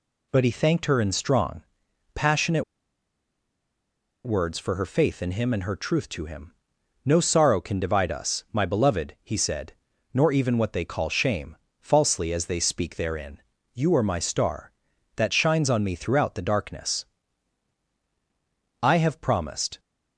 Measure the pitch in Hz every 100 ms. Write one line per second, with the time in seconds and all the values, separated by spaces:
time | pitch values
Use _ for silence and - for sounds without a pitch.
0 | _ _ _ 135 123 - 156 170 - 131
1 | 101 90 - 131 82 - _ _ _ _
2 | _ - 151 151 - 160 - _ _ _
3 | _ _ _ _ _ _ _ _ _ _
4 | _ _ 127 104 85 82 - 92 95 -
5 | 147 - 90 95 123 110 92 95 - 165
6 | - - 78 73 76 _ _ _ _ _
7 | 127 165 - 160 151 98 - 98 92 101
8 | 90 71 - - _ 113 95 101 135 98
9 | 71 - - 104 - 76 67 _ _ _
10 | _ 127 156 139 123 117 110 95 85 -
11 | 78 - 139 92 69 - _ _ - 147
12 | 151 - 82 85 - 87 - - 82 -
13 | 82 80 71 76 _ _ _ 120 156 156
14 | 104 87 - - 101 73 - _ _ _
15 | _ - 110 - 160 160 131 113 101 87
16 | - 139 123 - 87 104 - 80 - -
17 | - _ _ _ _ _ _ _ _ _
18 | _ _ _ _ _ _ _ _ 123 170
19 | 160 - - 101 76 - - - _ _
20 | _